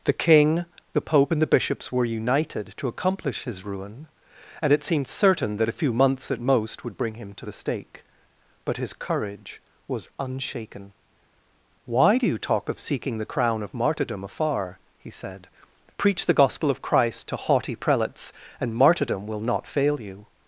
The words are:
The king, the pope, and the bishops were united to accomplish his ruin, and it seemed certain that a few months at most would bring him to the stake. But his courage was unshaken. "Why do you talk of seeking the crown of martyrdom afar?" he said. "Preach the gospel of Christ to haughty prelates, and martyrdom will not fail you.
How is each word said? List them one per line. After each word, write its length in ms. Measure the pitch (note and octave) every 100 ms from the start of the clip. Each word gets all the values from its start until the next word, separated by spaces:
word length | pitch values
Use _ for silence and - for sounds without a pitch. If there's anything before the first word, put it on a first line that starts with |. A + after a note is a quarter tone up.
The 80 | -
king, 520 | - - D#3 D3+ E3 F3 - _
the 80 | D3
pope, 320 | - D3+ C#3+
and 100 | D3+
the 60 | D#3
bishops 440 | C3+ - C#3 -
were 140 | B2+
united 680 | A#2+ A2+ A2+ C#3 D#3 - G2 -
to 100 | B2+
accomplish 560 | - F#3 F#3+ D3 -
his 220 | - F#2+
ruin, 420 | G2+ G2 G2+ A2+ D#3 _ _ - - -
and 100 | C#3+
it 120 | C#3+
seemed 260 | - D#3+ C3+
certain 480 | - G3 F3+ A2+ G#2
that 120 | A2+
a 100 | -
few 140 | C#3
months 380 | A2+ C3+ C3+ -
at 100 | A#2
most 440 | B2 B2+ A2 -
would 120 | A#2+ G2+
bring 180 | A#2
him 180 | A2 G2+
to 100 | G2+
the 100 | G#2
stake. 520 | - - A2+ G2 - _ _ _ _ _ _ -
But 100 | B2
his 160 | B2
courage 720 | - - D#3+ G#2 G2+ - - _ _ -
was 200 | B2 - -
unshaken. 720 | C3 C3 - B2 A2 - G2 _ _ _ _ _ _ _ _ _ -
"Why 320 | A#2 D#3+ A#3+
do 80 | F#3+
you 120 | A2+
talk 300 | - A2 -
of 100 | A#2
seeking 380 | - C3+ C#3 A2+
the 160 | G#2+
crown 300 | C#3+ A#2+ A2
of 100 | G#2+
martyrdom 500 | A#2+ B2 E3 C3+ G2+
afar?" 580 | G2 - D#3 A#2+ F#2 F#2 _ _
he 100 | A2+
said. 380 | - A2 F#2+ - _ - _ _ -
"Preach 300 | G3+ F#3+ -
the 80 |
gospel 380 | D#3 C3+ - D3+
of 100 | C3
Christ 460 | - C#3+ A#2+ - -
to 80 | C3
haughty 400 | - C3+ - A#2
prelates, 560 | - B2+ A2 - - - - -
and 140 | B2
martyrdom 540 | A2+ C#3 E3+ - G2 G#2
will 140 | G#2+
not 220 | A2+ G2+
fail 360 | - C#3+ C#3+ D3
you. 260 | G#2 F#2+ G#2 _